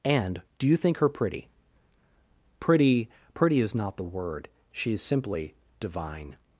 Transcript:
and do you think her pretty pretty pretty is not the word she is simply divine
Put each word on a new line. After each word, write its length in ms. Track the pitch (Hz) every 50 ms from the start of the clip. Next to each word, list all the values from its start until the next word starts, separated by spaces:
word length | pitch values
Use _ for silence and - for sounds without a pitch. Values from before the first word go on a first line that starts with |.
| -
and 380 | 143 147 131 98 92 90 85 - _ _
do 100 | _ 135
you 100 | 135 160
think 200 | 160 - 175 160
her 120 | - 151 139
pretty 400 | - - 123 95 76 - - _ _ _ _ _ _ _ _ _ _ _ _ _ _ _ _ _ _ _ _ _ _ _
pretty 500 | - - 165 156 143 135 127 120 113 - - - _ _ _
pretty 260 | - 165 170 151 131
is 160 | 113 104 -
not 240 | 117 104 98 -
the 60 | - 92
word 440 | 87 87 92 90 85 78 76 - - _ _ _ _
she 200 | _ - - 120
is 100 | 110 101
simply 520 | - - 143 135 131 104 95 82 78 78 _ _ _ _ _ _
divine 560 | - 95 82 90 82 78 78 78 76 71 67 _ _ _ _